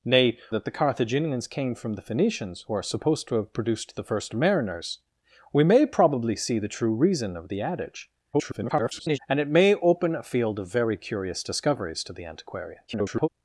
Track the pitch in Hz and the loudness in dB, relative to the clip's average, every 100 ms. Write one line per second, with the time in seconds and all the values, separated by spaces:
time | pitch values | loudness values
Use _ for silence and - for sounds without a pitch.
0 | 123 127 123 110 - 110 - - 147 127 | 4 6 6 2 -6 -4 -4 0 0 2
1 | 113 135 160 127 - - 131 120 117 98 | 0 0 0 -4 -6 -6 -4 -4 -6 -6
2 | - 110 120 - 101 87 - 104 - 110 | -4 0 2 0 -10 -10 -6 -4 -4 -2
3 | 151 156 - 117 101 - 113 110 - - | 0 0 0 -2 -2 -4 -2 -2 -4 -12
4 | 98 107 - 113 170 190 107 85 - - | -4 -4 -2 0 2 2 -2 -6 -10 -14
5 | _ _ _ _ - 143 156 240 294 - | _ _ _ _ -2 2 6 6 6 4
6 | 170 131 117 101 - 117 101 - 113 110 | 4 4 -2 -2 0 -2 -2 -2 -2 2
7 | 175 170 107 87 82 98 123 180 82 - | 2 2 -4 -8 -8 -4 -4 -4 -8 -12
8 | - _ _ 143 - - 104 147 - - | -20 _ _ -2 -2 -6 -2 0 -2 -4
9 | - 143 - 139 147 160 196 208 175 170 | -2 -4 0 -2 4 6 6 6 4 4
10 | 175 160 - 127 113 104 92 120 117 104 | 0 -2 -2 0 0 -2 -2 0 0 -2
11 | - 104 95 85 - - 147 123 90 80 | -4 -4 -2 -4 -6 -2 0 0 -4 -6
12 | - 92 82 80 - 95 85 80 _ 107 | -8 -10 -12 -14 -12 -10 -10 -14 _ -2
13 | 101 - 156 _ | -2 0 -2 _